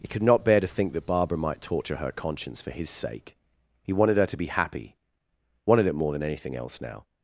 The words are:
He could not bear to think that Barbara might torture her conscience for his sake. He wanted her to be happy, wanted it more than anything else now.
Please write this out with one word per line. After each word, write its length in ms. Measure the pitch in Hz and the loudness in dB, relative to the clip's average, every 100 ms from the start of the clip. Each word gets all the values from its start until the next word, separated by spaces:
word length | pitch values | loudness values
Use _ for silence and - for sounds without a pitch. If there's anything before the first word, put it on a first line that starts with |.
He 60 | - | -6
could 160 | 110 | 0
not 200 | 110 120 | 4 6
bear 160 | 110 104 | 6 4
to 80 | 92 | 4
think 260 | - 95 | -2 -2
that 120 | 78 | -2
Barbara 320 | - 87 87 82 | 0 0 0 0
might 240 | 78 76 | -2 -4
torture 360 | - 82 - 71 | -4 -4 -4 -6
her 140 | 69 | -6
conscience 520 | - 82 76 67 62 | -6 -6 -6 -8 -8
for 80 | - | -10
his 180 | - 82 | -8 -6
sake. 480 | - 58 57 - _ _ _ _ _ | -4 -6 -8 -18 _ _ _ _ _
He 100 | - | -4
wanted 240 | 95 107 101 | 4 4 6
her 100 | 95 | 2
to 100 | 73 | 0
be 100 | 82 | -2
happy, 500 | - 82 67 52 _ _ _ _ _ _ _ - | -2 -2 -4 -12 _ _ _ _ _ _ _ 4
wanted 200 | 117 95 | 4 4
it 80 | |
more 200 | 76 78 | 0 -2
than 80 | 73 | -2
anything 340 | 76 73 67 62 | -4 -6 -8 -8
else 240 | 60 - | -8 -10
now. 240 | 60 52 _ _ | -10 -14 _ _